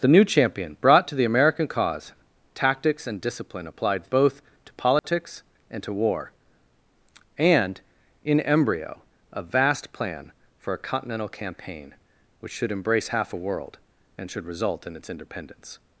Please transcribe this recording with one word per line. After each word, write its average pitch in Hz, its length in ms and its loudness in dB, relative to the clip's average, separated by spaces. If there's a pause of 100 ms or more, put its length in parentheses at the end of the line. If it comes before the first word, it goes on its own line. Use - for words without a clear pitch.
The 131 60 4
new 180 180 10
champion 101 560 0
brought 151 280 8
to 151 60 -10
the 131 100 2
American 139 420 2
cause 85 440 -2 (440)
tactics 139 500 0
and 104 160 -6
discipline 95 460 -8
applied 98 420 -4
both 139 320 2 (240)
to - 80 -20
politics - 680 -2 (260)
and - 140 -8
to 107 100 -6
war; 98 380 -2 (1040)
and, 135 420 2 (440)
in 147 160 2
embryo, 127 640 0 (280)
a 98 120 -8
vast 131 500 0
plan 82 380 -6 (280)
for - 140 -6
a 87 100 -8
continental 117 460 -6
campaign 85 640 -12 (460)
which - 120 -12
should 110 200 -4
embrace 104 380 0
half 110 220 -2
a 98 60 -8
world 87 400 -6 (400)
and 92 140 -12
should 85 160 -8
result 87 400 -4
in 85 80 -12
its 78 120 -16
independence. 80 680 -14 (240)